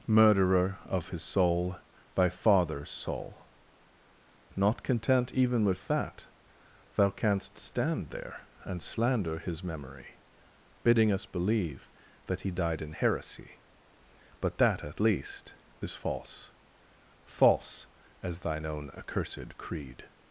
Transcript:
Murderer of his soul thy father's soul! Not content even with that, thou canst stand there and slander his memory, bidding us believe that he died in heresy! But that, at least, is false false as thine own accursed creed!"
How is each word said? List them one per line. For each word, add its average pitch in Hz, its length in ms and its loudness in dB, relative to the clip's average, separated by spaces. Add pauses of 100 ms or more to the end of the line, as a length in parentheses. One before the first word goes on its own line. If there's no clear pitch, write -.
Murderer 95 760 6
of 90 260 -4
his - 180 -6
soul 90 520 2 (380)
thy 90 140 4
father's 82 640 2
soul! - 560 -6 (1080)
Not 98 300 0
content 123 480 2
even 123 320 2
with 95 240 0
that, 135 400 -2 (680)
thou 98 160 4
canst - 480 -2
stand 123 520 -4
there - 360 -10 (160)
and 90 180 -4
slander 110 580 0
his 85 240 -6
memory, 69 580 -8 (640)
bidding 113 260 6
us 98 160 0
believe 90 640 0 (360)
that 92 140 -2
he 95 120 -2
died 82 280 -2
in 78 120 -6
heresy! - 680 -4 (760)
But 90 200 -2
that, 107 240 4
at 76 180 -6
least, 101 540 0 (260)
is - 140 -4
false - 560 -8 (720)
false - 680 2 (340)
as 87 160 -4
thine 78 260 -4
own 76 260 -6
accursed - 680 -6
creed!" 71 520 -10 (220)